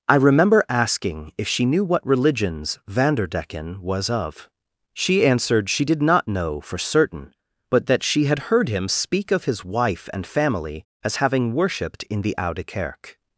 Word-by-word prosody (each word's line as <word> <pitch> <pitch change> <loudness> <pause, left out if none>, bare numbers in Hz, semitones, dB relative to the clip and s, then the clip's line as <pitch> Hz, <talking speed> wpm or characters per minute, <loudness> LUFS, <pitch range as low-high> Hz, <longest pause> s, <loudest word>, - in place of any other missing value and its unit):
I 140 - +7
remember 160 +10 +6
asking 100 -10 -1
if 105 - -4
she 125 - +1
knew 170 +11 +2
what 175 -2 0
religions 120 - 0
Vanderdecken 100 - -2
was 95 +3 -3
of; 110 -11 -5 0.4
she 185 +2 +2
answered 120 -6 +2
she 145 - +1
did 155 0 0
not 165 +1 +4
know 85 -8 -4
for 90 - -10
certain, 85 - 0 0.4
but - - +3
that - - +2
she 150 - +2
had 145 -1 -1
heard 230 +2 +3
him 95 -2 -3
speak 185 - -1
of 190 -3 +1
his 125 -10 -3
wife 100 -1 -2
and 95 -4 -8
family 95 - -2 0.2
as - - -2
having 130 -4 +1
worshipped 185 +6 -2
in 105 -1 -5
the 105 -2 -2
Oude - - -5
Kerk. - - -9
120 Hz, 170 wpm, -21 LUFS, 95-150 Hz, 0.4 s, I